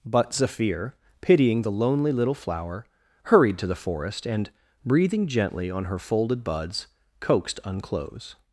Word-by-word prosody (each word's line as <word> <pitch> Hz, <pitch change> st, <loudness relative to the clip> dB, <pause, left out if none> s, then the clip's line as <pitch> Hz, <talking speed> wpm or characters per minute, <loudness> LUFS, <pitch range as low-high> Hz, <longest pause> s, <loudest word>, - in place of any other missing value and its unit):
But 120 Hz, 0 st, +2 dB
Zephyr, 115 Hz, -, -1 dB, 0.3 s
pitying 125 Hz, -, +5 dB
the 110 Hz, -, -2 dB
lonely 135 Hz, +8 st, +1 dB
little 125 Hz, +2 st, +1 dB
flower, 85 Hz, -1 st, -7 dB, 0.4 s
hurried 95 Hz, -3 st, +6 dB
to 95 Hz, -, -4 dB
the 95 Hz, -, -2 dB
forest, 90 Hz, +2 st, -6 dB
and, 105 Hz, -3 st, -3 dB, 0.4 s
breathing 185 Hz, -, +3 dB
gently 100 Hz, -, -1 dB
on 95 Hz, +1 st, -5 dB
her 95 Hz, 0 st, -5 dB
folded 115 Hz, +5 st, -1 dB
buds, 80 Hz, +4 st, -4 dB, 0.3 s
coaxed -, -, 0 dB
unclose. 95 Hz, 0 st, -8 dB
110 Hz, 140 wpm, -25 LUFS, 95-125 Hz, 0.4 s, hurried